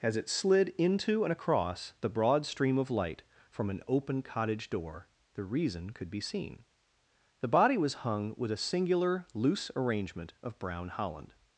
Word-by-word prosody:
As 110 -1 +1
it 110 - -4
slid 195 -1 +5
into 200 +5 +3
and 170 - +1
across 150 - 0
the - - -1
broad 135 +7 +3
stream 135 -3 +2
of 135 -1 0
light 100 -9 -2 0.3
from 100 - -3
an 95 -2 -6
open 135 0 0
cottage 110 -3 -3
door 80 -1 -7 0.3
the 105 - -6
reason 100 - -2
could 95 -6 -11
be 105 - -5
seen. 195 - -6 0.8
The - - -2
body 265 - +7
was 140 -7 0
hung 105 -2 -2
with 120 -3 -3
a 110 - -1
singular 180 - +1
loose 135 - +1
arrangement 100 -10 -3
of 120 -2 -9
brown 90 -3 -6
holland. - - -7
120 Hz, 170 wpm, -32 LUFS, 100-165 Hz, 0.8 s, body